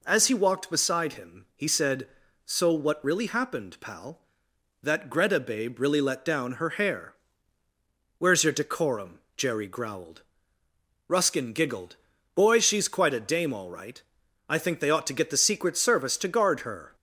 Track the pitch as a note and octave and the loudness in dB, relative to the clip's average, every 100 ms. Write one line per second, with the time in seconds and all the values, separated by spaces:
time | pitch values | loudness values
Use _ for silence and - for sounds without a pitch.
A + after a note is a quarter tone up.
0 | - G#3+ - B3 F#3 F#3 - E3 - E3+ | 2 2 4 4 2 2 -2 -2 0 0
1 | D#3+ A#2+ F2 F2 - _ D3+ - C#3+ C3 | -2 -6 -16 -20 -20 _ -2 0 0 -2
2 | C3 _ _ _ - - F3 D#3+ C#3+ D3+ | -6 _ _ _ -8 2 2 4 0 -2
3 | C3+ F3+ A3+ A#3 B3+ C3+ G2 - - F2+ | -2 -2 -2 -2 -4 -6 -10 -14 -16 -14
4 | A#2 E3 _ _ _ _ _ _ C#3+ D#3 | -14 -16 _ _ _ _ _ _ -4 -4
5 | C3+ A#2+ D3+ F3 A#2+ G#2+ A#2 A2+ C#3 D3 | -2 0 2 2 0 -4 -6 -2 0 2
6 | C3+ C3 - D3+ B2 A#2+ D#3+ - G3+ A2+ | 0 -2 -2 -2 -4 -4 -6 0 -2 -2
7 | - _ _ _ _ _ _ _ _ _ | -10 _ _ _ _ _ _ _ _ _
8 | _ _ F3+ F3 D#3 C#3+ C#3+ - D#3 A2+ | _ _ 4 4 4 2 -4 0 0 -2
9 | F#2 F2+ _ - C3+ A2 G2+ A#2+ A2+ G2 | -6 -18 _ -4 -2 -2 -6 -6 -8 -8
10 | E2 E2+ _ _ _ _ _ _ _ _ | -14 -20 _ _ _ _ _ _ _ _
11 | _ F3+ F3 D#3+ B2 A2+ D#3+ A2 F2+ - | _ 0 2 0 -4 -2 -2 -2 -10 -20
12 | _ _ _ - G#3 A#3 - G#3 - - | _ _ _ 2 6 6 4 2 -2 2
13 | E3 B2+ G#2 E3 D#3+ A2 F#2 F2 G2 - | 2 2 -2 0 0 -4 -8 -12 -14 -18
14 | _ _ _ _ - D#3 F3+ D#3+ C#3+ D#3 | _ _ _ _ -4 -2 0 -2 2 0
15 | - C3+ D#3 C#3+ - G#3 F3+ - - G#3+ | 0 -2 0 2 2 2 -2 0 2 2
16 | C3 - F#3 A#3 G3 C#3+ B2 F#2 D2+ _ | 0 -4 0 2 2 2 -4 -10 -14 _